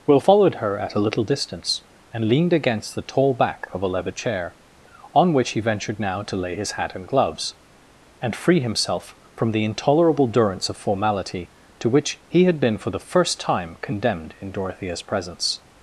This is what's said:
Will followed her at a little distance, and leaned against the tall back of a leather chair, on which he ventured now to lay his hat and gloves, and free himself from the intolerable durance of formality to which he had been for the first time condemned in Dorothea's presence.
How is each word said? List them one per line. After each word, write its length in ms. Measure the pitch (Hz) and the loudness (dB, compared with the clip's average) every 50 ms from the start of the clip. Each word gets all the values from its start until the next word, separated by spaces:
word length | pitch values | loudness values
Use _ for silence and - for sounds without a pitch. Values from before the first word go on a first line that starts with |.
| _ | _
Will 120 | - 143 | 6 4
followed 400 | 135 - - 196 208 202 165 123 | 6 8 6 6 8 6 4 2
her 220 | - - 104 98 101 | 0 -2 -2 -2 -2
at 160 | 98 90 - | -4 -2 -2
a 60 | 107 | 0
little 240 | 104 107 - 120 110 | 0 0 0 -2 0
distance, 580 | 101 139 - - - 92 85 - - - - _ _ - _ _ _ | 0 -2 -4 -4 -10 -10 -10 -6 -6 -6 -6 _ _ -20 _ _ _
and 160 | - 113 113 107 | -6 -2 2 2
leaned 240 | 120 147 170 175 | 4 4 4 2
against 420 | 175 156 120 131 113 107 - - - | 2 2 2 0 -2 -2 -6 -8 -8
the 80 | 107 | -8
tall 320 | - - - 139 135 139 127 | -10 -2 0 2 2 2 2
back 320 | 117 131 98 - - - - | 2 0 0 0 -8 -12 -10
of 100 | - 90 | -6 -4
a 60 | 95 92 | -4 -2
leather 240 | 92 92 85 95 | -2 -2 -4 -4
chair, 440 | - - - 127 107 92 87 82 - _ _ _ _ _ _ - - - - - | -8 -4 -4 -4 -2 -2 -6 -8 -10 _ _ _ _ _ _ -20 -20 -20 -20 2
on 200 | - 143 170 185 | 4 4 4 6
which 180 | 156 131 120 - | 4 2 0 0
he 100 | - 113 | -2 -2
ventured 380 | 101 117 107 98 - - 110 101 | 0 0 -2 -2 -4 -8 -6 -4
now 240 | 107 98 92 101 | -4 -4 -4 -4
to 140 | 107 - - | -6 -6 -6
lay 180 | 95 90 90 87 | -4 -4 -4 -4
his 180 | 95 104 - | -6 -6 -6
hat 220 | - - 87 82 - | -4 -6 -6 -6 -6
and 120 | 98 92 | -12 -8
gloves, 480 | - 135 135 117 85 78 - - - - _ _ _ _ - _ _ - _ _ - _ _ | 0 2 2 2 2 -2 -6 -10 -10 -12 _ _ _ _ -20 _ _ -20 _ _ -20 _ _
and 120 | - 120 101 | -6 -6 -6
free 240 | - - - 185 165 | 0 2 4 4 4
himself 560 | 127 113 101 - - - 92 87 - - - _ _ - _ | 2 -2 -4 -4 -4 -2 -4 -6 -6 -12 -20 _ _ -20 _
from 160 | - 127 113 | -2 -2 0
the 140 | 107 110 107 | 0 0 -2
intolerable 640 | 107 107 - - 143 143 160 170 165 151 143 139 120 | -2 -4 -2 2 2 4 6 4 4 4 4 2 4
durance 400 | 104 123 113 101 92 90 - - | 4 4 2 2 0 -4 -6 -8
of 80 | 107 | -8
formality 760 | - - 113 101 98 104 107 104 95 87 - - 92 85 - _ _ - - - _ | -6 -4 -4 -2 0 0 0 0 -2 -4 -6 -8 -10 -10 -12 _ _ -20 -20 -16 _
to 80 | - 120 | 0 2
which 340 | 117 151 147 - - - _ _ | 2 2 2 0 -10 -10 _ _
he 160 | - 170 185 | 2 4 4
had 160 | 180 170 147 | 4 2 2
been 180 | 131 120 107 98 | 0 0 0 -2
for 120 | - - | -4 -6
the 100 | 92 98 | -6 -6
first 400 | - - - 180 170 - - - | -8 -2 0 0 0 0 -2 -4
time 360 | - - - 104 87 85 - - | -2 -2 -2 -2 -4 -8 -12 -12
condemned 540 | - - 107 101 104 120 101 85 80 82 - - | -8 -6 -6 -2 0 -2 -2 -2 -8 -14 -14 -12
in 120 | 98 98 | -12 -8
Dorothea's 500 | 92 104 95 92 90 - 101 90 85 - | -6 -6 -6 -6 -6 -8 -8 -8 -8 -8
presence. 600 | - - 110 101 90 90 78 - - - - - _ - _ - | -6 -4 -4 -4 -4 -6 -10 -6 -6 -6 -6 -6 _ -20 _ -20